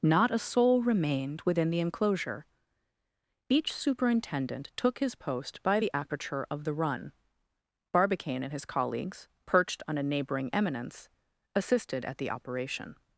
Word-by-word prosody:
Not 165 +10 +6
a 230 - +2
soul 245 +1 +5
remained 150 - +1
within 170 -2 +3
the 170 +1 +1
enclosure. 185 +3 -1 1.0
Each 295 +5 +4
superintendent 230 - 0
took 250 0 +1
his 270 -3 0
post 130 -3 -6
by 195 +3 +4
the 215 -1 +1
aperture 140 -1 -3
of 150 - -5
the 155 -1 -2
run. 150 -4 -2 0.8
Barbicane 175 -8 +2
and 135 +2 -7
his 140 -1 -6
colleagues, 125 +10 -3 0.2
perched 180 -1 +3
on 155 - -1
a 140 - -1
neighboring 140 -2 -1
eminence, 145 - -2 0.5
assisted 200 - +1
at 135 - -7
the 135 - -3
operation. 125 +1 -5
160 Hz, 140 wpm, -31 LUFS, 135-210 Hz, 1.0 s, Not